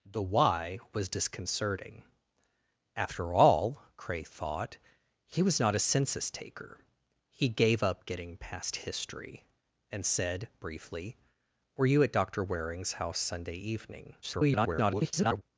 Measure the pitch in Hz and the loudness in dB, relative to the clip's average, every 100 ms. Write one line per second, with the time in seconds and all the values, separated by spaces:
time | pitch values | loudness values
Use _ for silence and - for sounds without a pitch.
0 | 101 107 95 104 143 85 85 95 - 104 | -6 -4 2 4 4 4 -4 -8 -8 -6
1 | 92 - - - 90 - 107 95 - - | -4 -2 -4 -6 -6 -2 -2 -2 -6 -18
2 | - _ _ _ _ _ _ _ _ - | -20 _ _ _ _ _ _ _ _ -6
3 | 98 - 85 90 143 82 104 143 - - | -4 -4 0 8 8 8 2 -6 -18 -14
4 | - 85 - - 76 78 113 - _ _ | -6 -6 -6 -8 -6 -4 -6 -10 _ _
5 | _ _ _ - 185 - 113 104 - 135 | _ _ _ 0 2 4 2 2 2 2
6 | 139 - - - - - - - _ _ | 0 -2 -8 -10 -12 -12 -16 -18 _ _
7 | _ _ _ - 135 110 113 113 98 87 | _ _ _ -2 -2 4 4 6 2 0
8 | - 90 87 85 - 90 - - - - | -6 -8 -8 -12 -10 -8 -6 -6 -8 -8
9 | - - - - _ _ _ _ _ 104 | -8 -10 -12 -16 _ _ _ _ _ -6
10 | - - 87 90 117 _ 90 78 - 85 | -2 0 0 -2 -6 _ -10 -10 -8 -10
11 | 95 - _ _ _ _ _ - 135 143 | -10 -14 _ _ _ _ _ 0 4 6
12 | 135 107 95 - 95 87 80 85 92 - | 6 4 0 -2 -2 -2 -2 -4 -6 -4
13 | 85 82 - 87 85 87 104 110 - - | -4 -4 -4 -6 -6 -6 -6 -6 -8 -16
14 | - - - - 147 127 107 82 107 98 | -16 -14 -8 0 2 4 2 2 2 2
15 | 160 156 - 104 _ | -2 0 0 0 _